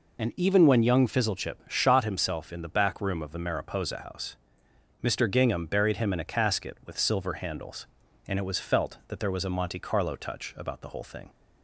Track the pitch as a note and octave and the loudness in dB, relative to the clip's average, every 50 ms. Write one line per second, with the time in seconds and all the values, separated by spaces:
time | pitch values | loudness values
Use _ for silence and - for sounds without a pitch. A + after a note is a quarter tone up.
0 | _ _ _ - - A#2+ - - F3 F#3+ F#3 F#3+ E3+ C#3+ C3 A#2+ A2+ A#2+ B2 C3 | _ _ _ -4 -4 -4 -2 0 0 4 8 8 8 10 8 8 6 6 6 6
1 | C3 A2+ - B2+ A2+ A2 F#2+ - - D#2+ - - _ - - - - C3+ C3 C3 | 4 4 2 0 0 0 -2 -4 -4 -8 -8 -8 _ -8 -4 0 4 4 4 4
2 | A#2 G#2+ G2 F2 - - F2+ E2 E2 - E2+ E2+ D#2+ D#2+ - G#2 G2+ G2 - - | 2 0 -2 -2 -2 -2 -4 -6 -6 -10 -10 -10 -10 -4 0 0 0 0 0 -2
3 | G#2 G2 F2+ E2 D2+ D2 D#2+ E2+ E2+ F2 E2+ D2 - - - G2 F2+ D#2 - - | -2 -2 -2 -2 -4 -6 -6 -6 -4 -4 -4 -6 -6 -4 -4 -4 -4 -4 -6 -10
4 | - - - - - - - _ _ _ _ _ _ _ _ _ _ _ _ _ | -12 -14 -12 -12 -12 -12 -12 _ _ _ _ _ _ _ _ _ _ _ _ _
5 | - B2 - - B2 G2+ F#2+ B2+ B2+ B2 G2 E2+ E2+ D#2+ - G#2 G#2 A2 G#2 - | -2 -2 2 2 0 2 4 4 4 4 2 0 -2 -2 0 2 2 2 0 0
6 | A#2 G2+ F#2+ E2+ D#2+ - - A#2 A2 G#2 F#2+ - - - - _ - F2 E2+ - | 0 -2 -2 -2 -4 -4 -2 0 0 0 0 -2 -6 -10 -14 _ -16 -12 -6 -4
7 | - - A2 G2 F2+ F#2 - - F#2+ E2+ D#2 C#2+ - - - - - _ _ _ | -2 0 0 -2 -2 -4 -6 -6 -6 -8 -6 -8 -10 -12 -14 -16 -18 _ _ _
8 | _ _ _ _ _ - F#2+ G2 G2 F#2+ F#2+ - - - C#3+ A2 E2 D2 - - | _ _ _ _ _ -4 -4 -4 -2 -4 -6 -6 0 2 2 2 2 0 -6 -16
9 | - _ G2+ - G#2+ G2+ F#2 F#2 F2 F#2 F#2 F#2 F2+ F2 - F2+ - - - G#2 | -12 _ -8 -4 -4 -2 -2 -2 -2 -2 -2 -2 -4 -4 -6 -10 -6 -2 0 0
10 | F2+ E2 C#2 - - - G#1+ - - - - - - - C#2 - - - - B1+ | 0 0 -4 -6 -8 -10 -10 -10 -12 -14 -12 -8 -8 -8 -8 -10 -12 -10 -10 -10
11 | A1 - - B1+ G1+ G1+ _ _ _ _ _ _ | -12 -10 -12 -14 -14 -14 _ _ _ _ _ _